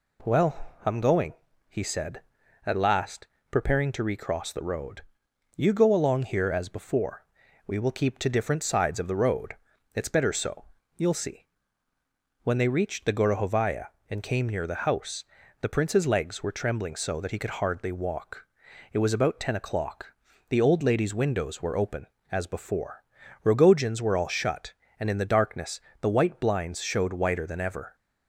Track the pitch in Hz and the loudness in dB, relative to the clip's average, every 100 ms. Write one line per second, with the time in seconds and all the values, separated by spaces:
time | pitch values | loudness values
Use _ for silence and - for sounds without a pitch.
0 | _ _ 113 127 170 - - - - 113 | _ _ 0 2 2 -2 -10 -4 -4 2
1 | 117 165 82 - _ _ _ - 98 92 | 4 4 2 -8 _ _ _ -6 -4 -4
2 | 80 - _ _ _ _ - 98 101 98 | -6 -10 _ _ _ _ -4 0 2 2
3 | - - - _ _ 123 - 139 139 - | -2 -14 -20 _ _ -2 2 2 0 -2
4 | 110 101 - 82 - - 85 85 67 - | -4 -4 -4 -4 -4 -8 -6 -6 -8 -14
5 | - _ _ _ _ - 175 208 220 196 | -20 _ _ _ _ 0 0 4 4 6
6 | 147 131 127 101 95 87 90 90 - 123 | 4 2 0 0 0 0 -4 -12 -2 -2
7 | 80 - _ _ _ _ - 101 127 - | -2 -6 _ _ _ _ -6 -2 -2 0
8 | 135 - 135 120 - 151 - 107 82 87 | -2 0 0 0 0 -4 0 0 0 0
9 | 87 95 123 78 - - _ _ _ - | -2 0 2 0 -6 -16 _ _ _ -8
10 | - 160 127 - - - - _ _ - | -2 0 0 -2 -6 -8 -18 _ _ -2
11 | 170 165 - - _ _ _ _ _ _ | -2 0 -6 -12 _ _ _ _ _ _
12 | _ _ _ _ 120 120 123 135 202 - | _ _ _ _ -2 2 2 2 0 -2
13 | - 107 107 104 98 110 110 65 - _ | -2 2 2 2 2 2 0 -2 -8 _
14 | _ 104 - 123 120 101 85 87 - 123 | _ -10 -2 -2 -2 -2 -4 -2 0 -2
15 | - - - _ - _ - - 160 202 | -4 -12 -14 _ -20 _ -2 0 2 2
16 | 156 104 82 - 101 - 123 113 90 78 | 4 0 0 -6 -6 -4 -2 -2 -4 -6
17 | - 80 92 107 - - 95 87 92 90 | -4 -4 -4 -4 -6 -2 -2 0 -4 -4
18 | 90 78 - - - _ - - - 107 | -4 -6 -10 -18 -20 _ -20 -20 -4 0
19 | 110 110 139 - - 107 - 90 73 - | 2 2 0 0 -6 -6 -4 -4 -4 -8
20 | - _ _ _ _ 120 120 135 135 117 | -20 _ _ _ _ 4 6 4 2 2
21 | 104 104 143 113 73 - 85 87 104 73 | 0 0 0 0 -4 -4 -4 -2 -2 -4
22 | - _ _ 95 87 92 - 92 - - | -12 _ _ -4 -4 -10 -4 -4 -4 -12
23 | _ _ - - 110 117 170 175 120 113 | _ _ -20 0 2 8 8 8 2 -2
24 | 113 92 87 - 107 - - _ _ _ | 0 0 0 -2 -2 -4 -12 _ _ _
25 | 107 101 101 110 107 - 85 - _ _ | -2 -2 2 2 2 -4 -10 -12 _ _
26 | 104 110 175 - 113 101 87 87 - 107 | 2 4 2 2 0 0 -4 -6 -4 0
27 | 92 92 92 87 80 85 92 80 - _ | 0 0 0 0 -4 -4 -4 -6 -12 _
28 | _ _ | _ _